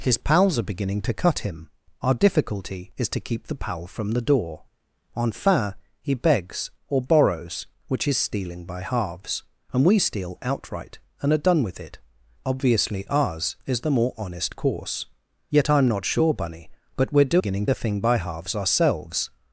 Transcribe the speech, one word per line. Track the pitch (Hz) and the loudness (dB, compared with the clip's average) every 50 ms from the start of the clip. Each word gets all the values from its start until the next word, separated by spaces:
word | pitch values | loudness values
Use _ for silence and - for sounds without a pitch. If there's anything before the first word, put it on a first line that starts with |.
His | - 131 117 | 2 0 0
pals | - - - 151 175 196 196 156 | 0 2 4 4 6 4 4 2
are | 120 98 92 | 0 -2 -2
beginning | 92 92 101 95 101 104 | -4 -2 -2 -2 -2 -2
to | - - 110 | -2 -2 -2
cut | - - 175 156 - - | 2 2 2 2 2 -4
him; | 101 82 80 80 - _ _ _ - - _ | -6 -6 -6 -12 -16 _ _ _ -20 -14 _
our | - 127 131 | 0 0 2
difficulty | 120 202 196 - 160 - - 107 98 92 - 98 92 90 - - | 4 4 4 4 4 0 0 -4 -6 -4 -6 -8 -10 -10 -12 -6
is | - 120 - | -4 -4 -2
to | - - | -4 -6
keep | - - 117 110 - | -4 -4 -6 -6 -4
the | - 139 - - | -8 -6 -6 -4
pal | - 92 82 87 | -4 -4 -6 -8
from | 92 - - 107 101 113 | -8 -6 -4 -2 0 0
the | 123 | 0
door. | 117 127 147 120 87 82 78 - - _ _ _ _ _ _ _ _ _ _ | 2 4 2 2 2 -2 -8 -12 -14 _ _ _ _ _ _ _ _ _ _
Enfin, | 120 120 117 - - - 196 185 135 107 101 92 - _ _ _ _ | -2 -2 -2 -2 0 2 2 4 4 0 -2 -6 -10 _ _ _ _
he | _ 139 139 | _ -4 -4
begs | 123 - 165 139 101 87 92 - - - - _ _ _ | 0 2 2 2 2 0 -6 -10 -10 -10 -10 _ _ _
or | _ 143 135 127 | _ -2 -2 2
borrows, | - 165 156 139 104 87 80 80 85 - - - - _ _ _ | 4 4 6 6 4 2 0 -6 -10 -12 -12 -12 -14 _ _ _
which | - 135 123 - | -6 -4 -2 0
is | 147 139 | -2 0
stealing | - - - - 104 95 87 87 90 87 | -2 -2 -4 -4 -4 -4 -6 -8 -10 -10
by | 90 90 90 | -8 -8 -8
halves; | 95 - 127 120 104 87 85 85 - - - - - _ _ _ _ _ | -6 -2 -2 -2 -2 -2 -6 -10 -8 -8 -8 -8 -10 _ _ _ _ _
and | - 127 139 | 2 4 6
we | 170 220 202 | 6 6 4
steal | - - - 104 92 87 92 _ | 2 0 -2 -4 -6 -6 -8 _
outright | - 123 139 - - - - 85 60 - - - _ _ _ _ | -4 -4 -4 -4 -6 -10 -10 -10 -10 -12 -18 -20 _ _ _ _
and | - 139 | 2 2
are | 151 151 - | 2 4 4
done | 180 175 160 | 4 4 4
with | 120 95 - - | 2 0 -4 -8
it. | 85 - - - - _ _ _ _ _ _ _ _ | -14 -14 -14 -20 -20 _ _ _ _ _ _ _ _
Obviously | 131 131 131 139 127 117 107 - - 104 95 98 - | -4 -2 2 2 4 4 4 2 -2 -4 -6 -4 -2
ours | - 147 139 98 80 80 - - - _ _ | 0 0 0 0 -2 -4 -6 -6 -8 _ _
is | - 127 117 | -4 -4 -2
the | - 156 143 | 0 0 2
more | 120 117 127 - | 2 2 0 -2
honest | - 104 92 87 87 - - - | -6 -8 -8 -6 -6 -6 -8 -6
course. | - - 139 104 87 95 - - - - _ _ _ _ _ _ _ _ _ | -2 -2 -2 -2 -2 -8 -8 -8 -10 -10 _ _ _ _ _ _ _ _ _
Yet | 143 147 139 - | 2 2 4 4
I'm | 147 143 135 | 4 4 4
not | 123 110 98 95 | 2 2 0 -2
sure, | - - 160 160 165 139 | -2 0 2 2 2 0
Bunny, | - 90 82 82 82 80 - - _ _ _ _ | -2 -4 -6 -6 -12 -16 -18 -18 _ _ _ _
but | - 143 - 147 | -2 -2 2 4
we're | 143 143 131 131 | 4 4 6 4
beginning | 117 - 104 95 98 104 | 2 2 2 -2 0 0
the | 117 127 | 0 0
thing | - - 110 104 101 | 0 0 -2 -2 0
by | 98 113 123 107 | 2 2 2 2
halves | 87 90 80 82 90 - - | 0 -4 -8 -8 -8 -6 -6
ourselves!" | 104 98 - - - 170 151 98 78 78 82 - - - - _ _ _ _ | -4 -2 -2 0 2 2 2 2 0 -6 -8 -6 -6 -8 -8 _ _ _ _